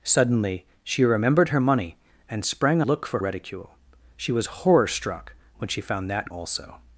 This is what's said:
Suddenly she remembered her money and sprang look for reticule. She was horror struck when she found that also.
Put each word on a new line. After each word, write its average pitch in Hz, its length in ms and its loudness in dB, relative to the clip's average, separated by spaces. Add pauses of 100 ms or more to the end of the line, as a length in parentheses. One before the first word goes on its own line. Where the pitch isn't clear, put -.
Suddenly 113 600 2 (180)
she - 220 2
remembered 123 440 4
her 151 100 0
money 127 380 0 (320)
and 107 140 -6
sprang 156 380 0
look 147 260 0
for 110 140 -4
reticule. 95 580 -8 (400)
She - 160 -6
was 117 140 0
horror 147 420 4
struck - 460 -8 (240)
when 113 100 -8
she - 120 -6
found 98 300 -6
that 101 200 -4
also. - 520 -10 (180)